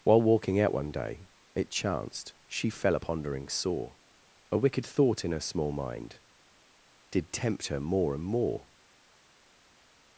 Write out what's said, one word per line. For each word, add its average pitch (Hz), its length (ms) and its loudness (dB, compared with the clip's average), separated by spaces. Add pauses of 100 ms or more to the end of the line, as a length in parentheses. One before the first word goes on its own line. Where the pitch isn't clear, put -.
While 110 200 8
walking 110 360 4
out 104 140 4
one 71 180 -2
day, 55 360 -8 (280)
it 92 140 -2
chanced - 640 -4 (140)
She - 240 -4
fell 95 240 2
a 71 40 -2
pondering 71 520 -4
sore. 71 480 -4 (560)
A 107 60 2
wicked 127 280 0
thought 131 380 2
in 85 80 -2
her 80 80 -2
small 76 320 -2
mind 60 480 -8 (880)
Did 87 220 0
tempt - 360 -2
her 71 120 -2
more 82 340 0
and 76 100 -4
more. 95 440 -2 (1500)